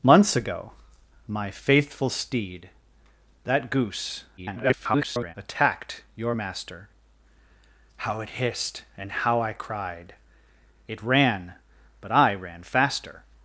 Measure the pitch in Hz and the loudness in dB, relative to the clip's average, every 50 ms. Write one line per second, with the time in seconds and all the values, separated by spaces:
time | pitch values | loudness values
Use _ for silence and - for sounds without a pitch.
0 | - 127 147 190 202 - - 123 104 - 87 87 90 110 - - - - - _ | 10 10 10 10 10 6 2 -2 -2 -2 -8 -8 -10 -14 -18 -20 -20 -20 -20 _
1 | _ _ _ - _ - 104 107 101 98 - - - - 139 147 143 - - - | _ _ _ -20 _ -6 -6 -4 -4 -6 -10 -6 2 4 4 4 4 0 -6 -4
2 | 139 127 - - - - 135 120 104 90 90 90 90 - _ _ _ _ _ _ | -4 -4 -2 -6 -6 -4 -4 -4 -4 -6 -12 -14 -16 -20 _ _ _ _ _ _
3 | _ _ _ _ _ _ _ _ _ 123 127 151 139 120 - 135 120 101 - - | _ _ _ _ _ _ _ _ _ 0 0 0 0 0 0 0 0 0 -2 -8
4 | - - - - - _ _ - 90 101 98 - - - - - - - 110 143 | -10 -10 -10 -12 -16 _ _ -14 -12 -10 -10 0 2 2 2 2 0 0 0 0
5 | 143 - - 123 120 85 82 104 95 - - - 143 127 95 - - - - - | 0 -2 -4 -6 -6 -6 -10 -14 -14 -12 0 2 2 2 2 -2 -12 -14 -16 -16
6 | - _ _ 107 113 117 117 113 104 95 92 - - - 90 85 104 _ _ _ | -16 _ _ -4 -2 -2 -2 -2 -4 -6 -6 -8 -12 -12 -16 -16 -18 _ _ _
7 | _ _ _ _ _ _ _ _ _ _ _ _ _ _ _ _ _ _ _ - | _ _ _ _ _ _ _ _ _ _ _ _ _ _ _ _ _ _ _ -8
8 | - 107 107 110 107 107 - 117 127 120 - - - - - - - _ _ - | -6 -6 -4 -6 -6 -10 -6 -2 -2 -2 -2 -4 -8 -8 -10 -14 -20 _ _ -14
9 | 98 98 - - - 120 117 120 113 110 104 - - - 110 104 98 90 85 85 | -12 -8 -6 -2 0 2 2 2 0 -2 -4 -8 -8 -8 -6 -6 -6 -6 -8 -10
10 | 87 90 - _ _ _ _ _ _ _ _ _ _ _ _ _ _ - 110 101 | -16 -20 -20 _ _ _ _ _ _ _ _ _ _ _ _ _ _ -12 -10 -8
11 | 107 117 127 139 139 123 107 95 90 87 - _ _ _ _ _ - _ _ _ | 0 2 4 6 6 4 2 0 -6 -14 -18 _ _ _ _ _ -20 _ _ _
12 | - 101 113 139 143 113 101 95 92 87 85 85 87 - - 127 135 135 - - | -6 2 4 4 4 4 2 -2 -8 -14 -14 -16 -14 0 2 2 2 2 0 -6
13 | - - - 87 _ _ - _ | -10 -12 -18 -20 _ _ -20 _